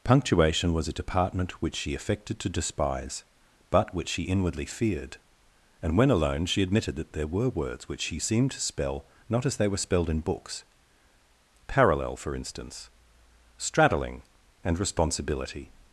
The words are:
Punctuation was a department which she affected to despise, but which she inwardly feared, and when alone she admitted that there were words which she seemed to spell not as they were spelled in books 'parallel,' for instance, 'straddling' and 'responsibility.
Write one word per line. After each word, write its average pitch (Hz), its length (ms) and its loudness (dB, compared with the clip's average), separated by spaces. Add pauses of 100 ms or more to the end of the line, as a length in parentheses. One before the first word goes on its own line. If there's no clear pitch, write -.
Punctuation 87 680 4
was 80 140 0
a - 60 -6
department 92 680 -2
which 82 140 -2
she - 180 -4
affected - 460 -4
to 101 100 -4
despise, 69 720 -4 (460)
but - 240 4
which 82 160 -4
she - 140 -4
inwardly 85 440 0
feared, 78 520 -4 (680)
and 85 140 0
when 131 120 6
alone 78 360 2
she 98 180 0
admitted 92 320 0
that 76 180 -8
there 78 140 -4
were 101 220 0
words 67 400 -6
which 71 120 -8
she - 180 -6
seemed 120 340 2
to - 80 -12
spell 69 460 -4 (220)
not 120 160 0
as 139 120 -2
they 104 100 2
were 98 100 0
spelled 87 320 0
in 78 120 0
books - 420 -6 (1040)
'parallel,' 71 480 4
for 71 180 -8
instance, - 580 -12 (680)
'straddling' 69 680 2 (400)
and 85 160 0
'responsibility. 76 920 -2 (200)